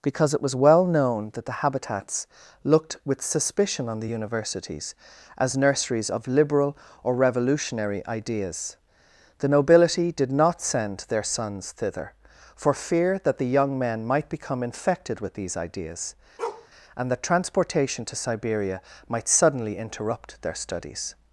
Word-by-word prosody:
Because 150 +1 +2
it 150 - +1
was 140 -2 -1
well 155 +7 +8
known 125 - +1
that 115 - -9
the - - -6
Habitats 135 -9 -2 0.4
looked 155 +2 +3
with 135 -2 -2
suspicion 155 -3 +1
on 110 -1 -5
the 110 0 -6
universities 110 -8 -5 0.4
as 130 +1 +1
nurseries 135 -5 +2
of 115 +2 -4
liberal 145 +1 +3 0.3
or 125 +2 +1
revolutionary 125 -5 +1
ideas, 110 -5 -5 0.6
the 140 - +1
nobility 170 +4 +6
did 135 -5 -1
not 160 +5 +4
send 105 - -2
their 110 -1 -1
sons 105 -6 -3
thither, - - -6 0.4
for 145 - +2
fear 180 +5 +1
that - - +1
the 130 - -1
young 140 +1 +2
men 115 -3 -2
might 145 +4 +1
become 135 -6 -5
infected 180 +9 -3
with - - -7
these - - -6
ideas, - - -7 0.8
and 125 +1 -4
that 125 0 -2
transportation 175 - +1
to - - -8
Siberia 105 -5 -3 0.3
might 115 -1 -4
suddenly 125 - +5
interrupt 110 0 -7
their - - -5
studies. - - -7
130 Hz, 145 wpm, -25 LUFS, 115-150 Hz, 0.8 s, well